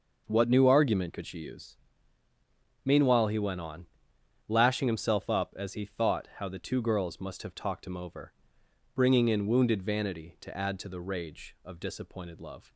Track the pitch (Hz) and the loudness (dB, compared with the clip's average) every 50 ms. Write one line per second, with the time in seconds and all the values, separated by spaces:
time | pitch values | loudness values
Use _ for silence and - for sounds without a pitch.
0 | _ _ _ _ _ - 107 110 120 120 123 131 135 127 131 147 151 127 107 95 | _ _ _ _ _ 0 2 2 4 6 6 6 8 8 8 6 6 4 2 0
1 | 90 85 - - 85 - - 82 80 67 58 - - - - _ _ _ _ _ | 0 -2 -6 -10 -10 -10 -10 -10 -10 -10 -12 -14 -18 -20 -20 _ _ _ _ _
2 | _ _ _ _ _ _ _ _ _ _ _ _ _ _ _ _ _ 131 143 147 | _ _ _ _ _ _ _ _ _ _ _ _ _ _ _ _ _ 2 4 4
3 | 147 127 123 120 113 104 107 110 104 101 92 90 85 80 78 82 87 _ _ _ | 6 6 4 4 4 2 0 -2 -2 -2 -4 -4 -8 -10 -10 -12 -16 _ _ _
4 | _ _ _ _ _ _ _ _ _ - 110 113 120 127 127 - 139 120 113 - | _ _ _ _ _ _ _ _ _ 0 4 4 4 4 2 0 0 0 0 0
5 | - 117 107 101 - - 110 98 92 _ _ - 101 95 - 110 104 - _ - | 0 0 0 0 0 -2 -2 -2 -2 _ _ -10 -10 -8 -8 -8 -10 -10 _ 0
6 | 117 107 92 80 - - - - 101 95 90 90 - - 127 127 113 117 110 101 | 0 0 0 0 -6 -12 -10 -8 -8 -8 -8 -10 -6 -4 -4 -2 0 0 0 0
7 | 92 87 - - 95 98 - - - 95 _ - - 101 92 - - 95 90 87 | 0 -2 -6 -8 -8 -8 -8 -8 -12 -12 _ -6 -6 -6 -6 -6 -8 -8 -8 -8
8 | 90 87 _ 78 78 - _ _ _ _ _ _ _ _ _ _ _ _ _ - | -8 -10 _ -12 -16 -16 _ _ _ _ _ _ _ _ _ _ _ _ _ 2
9 | 127 127 131 123 120 117 110 104 101 101 117 131 127 117 113 98 92 104 104 107 | 4 4 6 4 4 4 2 0 0 2 2 2 4 2 2 0 -2 -4 -2 -2
10 | 104 101 90 85 80 80 - _ - - - 95 98 98 98 95 - 101 90 90 | -2 -4 -6 -8 -12 -16 -18 _ -14 -10 -6 -4 -4 -4 -4 -6 -8 -8 -8 -8
11 | 87 95 95 90 85 80 78 - - - - _ _ 87 90 85 - 95 - - | -6 -4 -4 -4 -6 -8 -12 -14 -18 -20 -20 _ _ -16 -12 -8 -8 -8 -8 -8
12 | 90 _ - 95 87 85 82 82 85 76 69 67 _ _ _ | -14 _ -10 -10 -10 -10 -12 -12 -12 -14 -14 -14 _ _ _